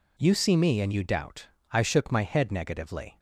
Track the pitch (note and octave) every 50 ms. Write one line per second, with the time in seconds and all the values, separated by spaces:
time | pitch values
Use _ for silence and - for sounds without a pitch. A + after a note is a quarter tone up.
0 | _ _ _ _ C3+ F3 G3+ - - - F#3 D#3+ E3 F3 B2 G#2 G2+ G2+ G#2 G2+
1 | F#2+ E2+ F#2 E2 - - - - - _ _ _ _ _ - A#2 A2+ - - D#3
2 | - - B2+ A2 G#2 - - D3+ C#3 G2 G2+ F#2 D#2+ - E2 - D#2+ - F2+ D2+
3 | A2+ G#2 _ _